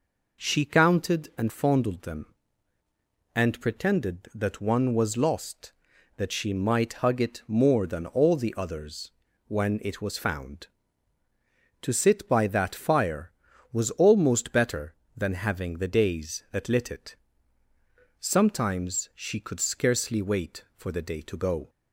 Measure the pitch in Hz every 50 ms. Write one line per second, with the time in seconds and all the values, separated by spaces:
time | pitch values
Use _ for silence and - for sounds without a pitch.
0 | _ _ _ _ _ _ _ _ - - - 151 143 - - 170 160 170 180 165
1 | - - 170 165 151 - _ - 113 110 - - - 143 143 135 120 107 87 87
2 | - 90 80 76 73 _ _ _ _ _ _ _ _ _ _ _ _ _ _ _
3 | _ _ _ _ _ _ _ 117 117 117 113 - - 120 110 _ - 190 202 180
4 | 113 95 87 90 - - - 110 107 98 - - 104 104 117 123 127 127 117 113
5 | 113 107 107 120 135 160 127 - - - - _ - - _ _ _ _ _ _
6 | _ _ _ - 101 90 - - - 107 98 95 95 110 117 117 117 117 - -
7 | - 123 127 123 120 117 - - _ - 107 113 131 143 131 113 95 85 90 85
8 | 85 80 - 123 147 165 175 143 117 110 - 101 95 87 92 76 76 76 78 -
9 | - - _ _ _ _ _ _ _ _ 107 104 101 101 104 104 - 101 - -
10 | 107 101 - - - 107 80 71 67 67 73 - - _ _ _ _ _ _ _
11 | _ _ _ _ _ _ _ _ _ _ _ _ _ _ _ _ - - 120 -
12 | - 196 208 - - _ 131 113 107 101 98 104 92 90 - - - - 156 147
13 | 110 85 78 73 85 - _ _ _ _ _ _ _ _ - 113 113 113 - -
14 | 170 202 226 208 160 135 120 117 - - - 120 117 - - 78 73 78 _ _
15 | _ _ _ - 101 98 92 90 98 110 95 90 92 87 82 85 95 92 92 113
16 | 110 95 87 80 76 76 - - _ _ - 98 - - 117 123 120 - - -
17 | _ - - _ _ _ _ _ _ _ _ _ _ _ _ _ _ _ _ _
18 | _ _ _ _ - - - 185 214 214 - - 120 101 92 90 90 90 95 -
19 | - - _ - - - - 107 _ - - - - - - _ - 127 123 -
20 | - - 117 107 95 95 104 98 82 - - - _ _ _ _ - 95 80 87
21 | 80 - 82 78 - - - 80 - 92 87 78 71 _ _ _ _ _